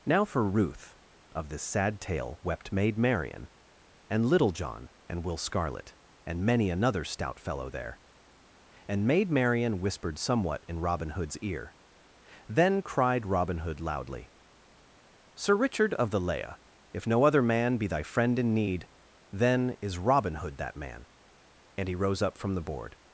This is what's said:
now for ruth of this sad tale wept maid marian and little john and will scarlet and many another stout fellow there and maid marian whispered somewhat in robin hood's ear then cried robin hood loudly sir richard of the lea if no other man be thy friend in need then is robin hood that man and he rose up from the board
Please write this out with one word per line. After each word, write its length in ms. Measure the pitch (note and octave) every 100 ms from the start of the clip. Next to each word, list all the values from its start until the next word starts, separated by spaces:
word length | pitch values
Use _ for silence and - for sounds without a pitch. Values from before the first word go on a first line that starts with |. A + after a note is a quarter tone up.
now 200 | - F3
for 180 | G#3 C3+
ruth 540 | G#2 G2+ E2+ - - - - - -
of 180 | D#2+ D2+
this 120 | D2+
sad 400 | - G#2+ G2 G#2
tale 380 | - D#2+ B1 -
wept 300 | F2 E2 -
maid 260 | G2 G#2+ G#2+
marian 520 | B2 A2 B1+ G1+ - - - - - - -
and 160 | G#2+
little 240 | A#2 F3 A#2
john 400 | E2+ D2 A1+ B1+ - -
and 160 | E2+
will 140 | E2+ E2
scarlet 560 | - F#2+ D#2+ G#1 - - - -
and 180 | - E2+
many 280 | G#2 A#2+ G2
another 320 | F2 A#2+ F#2+
stout 360 | C#2+ - C#2 -
fellow 300 | - C#2+ C2
there 300 | C2 A#1 - - - - - - - - - -
and 180 | G2+
maid 240 | G#2+ E3 G3+
marian 480 | C#3+ B2 A#2+ A#2+ F#2+
whispered 400 | G2 - F2 D2+
somewhat 460 | - A#2+ F2 D2 -
in 120 | E2+
robin 320 | E2+ E2+ D#2
hood's 260 | D#2+ D#2 -
ear 380 | G#2 D2+ A1+ - - - - - - - -
then 320 | A2+ F#3 G3
cried 460 | - - B2+ B2 G2
robin 320 | F#2 F2+ E2+
hood 200 | E2 C#2+
loudly 520 | D#2+ D2 C2 B1+ - - - - - - - - - - -
sir 200 | - -
richard 380 | G3+ C4 - G#3+
of 160 | - A#2
the 100 | G2
lea 360 | F2+ C#2+ - - - - -
if 120 | F2 A2+
no 180 | A#2
other 180 | D3 C#3+
man 340 | A#2+ A2+ A#2+ B2
be 100 | G2+
thy 160 | D#2+
friend 380 | D#2 - A#2+ B2
in 140 | A#2
need 340 | A2 G2+ F2+ - - - - -
then 440 | F#2+ B2 B2+ B2+ -
is 160 | G2+ F2
robin 380 | G2+ C#3 G#2 D#2
hood 200 | E2 C#2
that 220 | C2+ C#2+
man 300 | C#2 A#1 A#1 - - - - - - -
and 140 | F#2
he 60 | F2+
rose 260 | G2 G2
up 160 | G2 -
from 160 | G2
the 100 | F#2
board 320 | D#2 C#2 A1+ - -